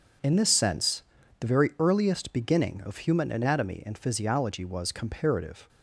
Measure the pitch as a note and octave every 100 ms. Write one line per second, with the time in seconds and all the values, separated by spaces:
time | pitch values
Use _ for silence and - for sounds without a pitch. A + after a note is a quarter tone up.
0 | _ _ C#3 F3+ A3 - G#2+ D#2+ - -
1 | _ _ - _ A#2 B2+ D3 - E3 G3+
2 | G3+ F3+ - B2+ A2+ E3 B2+ G2+ G2 -
3 | - E3+ C3+ A2+ B2 D3 G2 - G#2+ G#2+
4 | C3 A2 G#2+ C3 A#2+ F#2+ F2+ F#2 F2 -
5 | A#2 - D#3 G#2 D#2 - - _